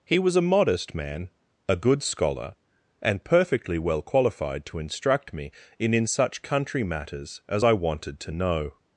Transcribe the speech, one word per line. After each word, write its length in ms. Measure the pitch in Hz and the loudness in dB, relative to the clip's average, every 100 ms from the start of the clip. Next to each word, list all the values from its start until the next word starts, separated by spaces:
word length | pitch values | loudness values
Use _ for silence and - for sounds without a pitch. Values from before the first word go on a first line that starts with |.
He 160 | _ 175 | _ 2
was 160 | 185 | 4
a 60 | 180 | 2
modest 540 | 175 190 156 90 - | 4 4 4 0 -2
man, 340 | 82 73 76 92 _ _ _ - | -6 -6 -8 -10 _ _ _ -2
a 60 | |
good 280 | 90 113 143 | 2 4 2
scholar, 520 | - - 78 65 65 - _ _ _ _ | 0 -2 -2 -2 -8 -14 _ _ _ _
and 220 | - 101 | -2 -2
perfectly 560 | - 170 180 120 - 85 | 4 4 4 -2 -2 -2
well 220 | 82 78 | 0 -2
qualified 640 | - 135 123 - 71 69 | 0 2 2 0 -6 -6
to 140 | - 82 | -8 -8
instruct 540 | 78 - 135 135 - | -8 -4 0 0 -2
me 180 | 78 71 - - _ | -10 -12 -14 -20 _
in 140 | 113 | 0
in 140 | 113 113 | 2 0
such 340 | - 123 - | 0 -2 -2
country 420 | - 143 143 139 | -4 -2 -2 -4
matters 580 | 95 78 73 71 71 - - | -2 -4 -6 -10 -12 -16 -6
as 180 | 104 | 2
I 100 | 117 | 4
wanted 460 | 107 82 78 - 71 | 4 2 -2 -6 -10
to 100 | - | -8
know. 420 | 82 92 80 73 _ _ | -2 0 0 -4 _ _